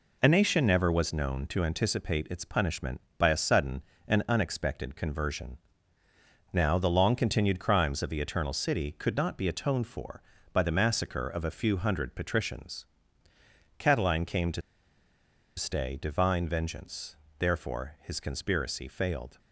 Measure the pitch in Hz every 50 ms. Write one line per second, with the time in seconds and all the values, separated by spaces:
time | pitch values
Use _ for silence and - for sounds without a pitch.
0 | _ _ _ _ - 139 160 196 208 - - 175 139 104 92 90 90 87 82 85
1 | 82 - - 78 71 67 65 65 69 - - 98 87 78 80 - - 104 - 95
2 | - - 85 76 - - 90 - - _ - 120 101 82 - - - 64 65 -
3 | _ _ _ _ 87 82 78 - - - 123 98 73 67 64 69 - _ _ _
4 | _ - 107 104 - - 117 113 87 - - - - 71 69 - 71 67 71 -
5 | - 80 71 76 76 73 73 - 62 62 62 - _ _ _ _ _ _ _ _
6 | _ _ _ _ _ _ _ _ _ _ - 90 82 76 80 92 92 90 85 90
7 | 92 104 120 - 123 110 - 117 104 101 95 90 - - 104 92 82 71 71 -
8 | - 71 80 73 73 - - 90 76 69 67 - - - 151 95 71 73 - _
9 | - 113 101 135 160 180 175 - 98 90 82 - - 143 139 127 117 - - -
10 | 62 - - - _ _ - - - - _ 95 87 85 80 92 107 117 107 -
11 | - - - 65 64 67 85 87 80 80 - - - 110 101 87 90 110 98 78
12 | 67 60 _ - - - - 113 - - - - - - - - - _ _ _
13 | _ _ _ _ _ _ _ _ _ _ _ _ _ _ _ _ - 147 143 123
14 | 95 90 82 80 85 - - 92 85 85 82 - - _ _ _ _ _ _ _
15 | _ _ _ _ _ _ _ _ _ _ _ - - - - 76 65 64 67 67
16 | - 78 73 - 92 92 92 87 87 78 82 80 80 80 - - - - - -
17 | - - - _ _ - _ _ 90 87 87 - - - 60 58 65 69 - _
18 | - - - - - 76 67 - - - 95 82 65 - - - - 65 - -
19 | 95 90 82 65 60 62 - _ _ _